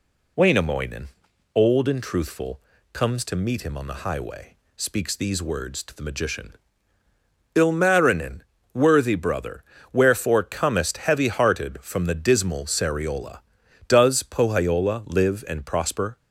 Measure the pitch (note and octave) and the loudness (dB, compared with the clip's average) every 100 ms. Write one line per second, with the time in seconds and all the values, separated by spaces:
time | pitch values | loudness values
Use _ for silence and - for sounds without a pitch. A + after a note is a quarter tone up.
0 | _ _ _ - F#3+ A#2+ D#2+ C#2 C2 A#1 | _ _ _ 2 4 4 0 -4 -6 -10
1 | - _ _ _ _ A2 A2+ B2+ C3+ C3+ | -14 _ _ _ _ 2 4 4 0 -4
2 | - F2+ D#2+ - B1+ C2 _ _ _ - | -4 -4 -4 -8 -10 -10 _ _ _ -4
3 | A#2 B2 - F2+ G#2+ A#2+ - C#2+ C#2 C2 | -2 -2 -6 -4 -4 -4 -6 -8 -10 -8
4 | G2 D2 A#1 - - _ _ - - G#2+ | -6 -6 -8 -12 -20 _ _ -12 -6 -6
5 | F#2 - G2+ F#2+ D#2+ C#2+ B1+ C2 - - | -6 -6 -4 -4 -4 -6 -6 -12 -14 -12
6 | D2+ C2+ - - - - _ _ _ _ | -10 -6 -6 -8 -14 -20 _ _ _ _
7 | _ _ _ _ _ D#3+ E3 E3 F#3 F#3 | _ _ _ _ _ 2 2 4 4 4
8 | D3+ F2+ C#2 C2+ _ _ _ A#2+ D3+ D#3 | 4 2 -4 -12 _ _ _ 2 4 4
9 | B2 G2 E2+ C2+ A#1 - _ - - B2 | 2 -2 -2 -4 -6 -14 _ -20 -4 4
10 | C3 A#2+ B2+ A2+ G2 - D3+ G2+ - - | 6 6 4 2 2 -4 0 0 -2 -4
11 | - C#3+ C3 - A#2 F#2 C#2 B1+ - G2 | -2 0 0 2 2 2 -4 -12 -8 -4
12 | F2 E2 D#2+ B2 G2 C#2+ C#2+ - E2 D2 | -2 -2 2 2 2 -6 -6 -2 -2 -2
13 | D2+ C#2 B1 - _ _ _ _ - A#2+ | -4 -6 -10 -18 _ _ _ _ 4 6
14 | B2 C3 - - A2+ G#2+ F2 E2+ G2 A2+ | 6 2 -4 0 0 2 2 2 0 -4
15 | G#2+ F2 F#2+ G2+ - D#2 D2 E2+ D#2+ - | -2 2 2 0 -8 -10 -4 -4 -4 -6
16 | G2+ - _ | -8 -10 _